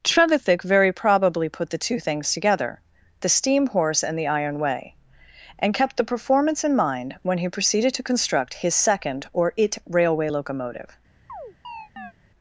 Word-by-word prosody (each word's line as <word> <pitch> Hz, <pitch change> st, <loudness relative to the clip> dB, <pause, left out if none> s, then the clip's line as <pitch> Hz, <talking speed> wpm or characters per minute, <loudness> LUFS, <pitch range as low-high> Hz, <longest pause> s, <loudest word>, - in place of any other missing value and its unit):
Trevithick 305 Hz, -, +4 dB
very 195 Hz, 0 st, +5 dB
probably 185 Hz, -4 st, +2 dB
put 165 Hz, +1 st, -7 dB
the 165 Hz, -, -5 dB
two 240 Hz, +9 st, -3 dB
things 150 Hz, -5 st, -2 dB
together, 180 Hz, -, -1 dB, 0.4 s
the -, -, -3 dB
steam 270 Hz, +8 st, +4 dB
horse 160 Hz, -, +1 dB
and 160 Hz, -, -4 dB
the 160 Hz, -, -3 dB
iron 145 Hz, 0 st, -2 dB
way, 145 Hz, -4 st, -4 dB, 0.6 s
and 205 Hz, +1 st, 0 dB
kept 265 Hz, +2 st, 0 dB
the -, -, +2 dB
performance 270 Hz, +6 st, 0 dB
in 295 Hz, -2 st, +1 dB
mind 130 Hz, -, -2 dB
when 185 Hz, 0 st, -1 dB
he 180 Hz, +1 st, -3 dB
proceeded 210 Hz, +6 st, +1 dB
to 255 Hz, -, -4 dB
construct 240 Hz, -, -1 dB
his 175 Hz, -1 st, -2 dB
second 150 Hz, -10 st, +1 dB
or 175 Hz, -1 st, 0 dB
it 220 Hz, 0 st, +1 dB
railway 165 Hz, -3 st, +1 dB
locomotive. 135 Hz, -4 st, -7 dB
180 Hz, 155 wpm, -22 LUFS, 155-230 Hz, 0.6 s, very